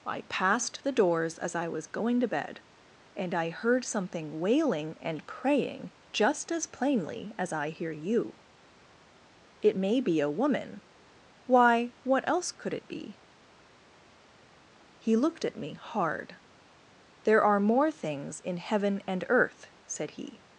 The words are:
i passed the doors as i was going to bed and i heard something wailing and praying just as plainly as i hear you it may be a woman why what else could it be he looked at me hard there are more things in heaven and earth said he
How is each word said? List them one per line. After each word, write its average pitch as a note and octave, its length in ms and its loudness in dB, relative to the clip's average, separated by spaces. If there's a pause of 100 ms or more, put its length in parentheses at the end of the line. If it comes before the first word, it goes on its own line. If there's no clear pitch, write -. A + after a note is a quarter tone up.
i E3+ 160 -6
passed - 600 -2
the C#4 120 -2
doors E3+ 440 2
as - 160 -6
i E3+ 140 -4
was D#3 180 -6
going A#3+ 360 -2
to A#3 60 0
bed - 340 -6 (540)
and F3+ 180 -4
i E3 160 0
heard A#3+ 340 0
something E3 560 -6
wailing F#3+ 600 2
and D#3+ 260 -6
praying - 680 -2 (220)
just C4+ 380 0
as E4 140 -4
plainly A3+ 720 -4
as F#3 140 -4
i D3+ 180 -4
hear D#3+ 220 -6
you E3+ 460 -2 (1200)
it G#3 140 4
may G3 240 2
be E3 220 2
a D3 80 0
woman G3 500 -2 (680)
why A#3+ 560 4
what C4 260 0
else F4 220 0
could - 220 -8
it - 160 -8
be - 340 -12 (1800)
he A3+ 180 2
looked D4 280 0
at - 140 -4
me - 160 -10
hard - 640 -4 (840)
there A3 200 6
are G#3 160 6
more B3 320 4
things D3+ 480 -8
in F3+ 180 -6
heaven G3 480 0
and F#3 220 -2
earth - 420 2 (160)
said - 260 -8
he - 320 -14 (140)